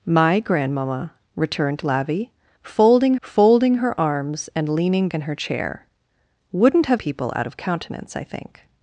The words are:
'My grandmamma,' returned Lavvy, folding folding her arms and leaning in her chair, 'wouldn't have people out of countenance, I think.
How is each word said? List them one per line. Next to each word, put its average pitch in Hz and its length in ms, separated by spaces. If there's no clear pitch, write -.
'My 165 340
grandmamma,' 135 720
returned 151 480
Lavvy, 151 480
folding 247 580
folding 240 540
her 247 240
arms 147 560
and 156 140
leaning 180 440
in 156 100
her 147 120
chair, - 520
'wouldn't 269 360
have 247 140
people 139 400
out 120 100
of - 100
countenance, - 600
I - 80
think. - 420